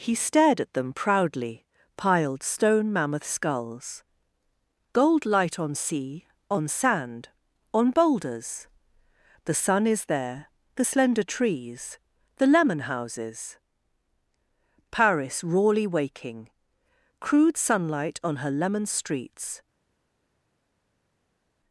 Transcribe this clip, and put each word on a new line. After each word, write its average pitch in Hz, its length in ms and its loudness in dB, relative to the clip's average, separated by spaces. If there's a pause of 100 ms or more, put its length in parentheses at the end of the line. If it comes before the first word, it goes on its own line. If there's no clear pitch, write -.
He 226 140 -2
stared 311 440 4
at - 140 -6
them 131 200 -4
proudly, 156 680 -2 (320)
piled 160 460 2
stone 214 500 2
mammoth 147 320 -2
skulls. 123 800 -6 (880)
Gold 294 340 4
light 196 320 2
on 151 160 -4
sea, 139 500 -6 (240)
on 156 180 0
sand, 143 640 -2 (420)
on 240 200 2
boulders. 180 760 0 (800)
The 165 80 -2
sun 202 320 2
is 220 200 0
there, 135 440 -6 (260)
the 254 100 0
slender 247 400 2
trees, 123 760 -4 (360)
the 269 120 4
lemon 254 400 4
houses. 117 720 -8 (1300)
Paris 185 540 0
rawly 208 420 2
waking, 135 600 -6 (720)
crude 302 380 4
sunlight 160 680 -2
on 156 140 -2
her 139 140 -4
lemon 196 340 -2
streets - 760 -8 (2000)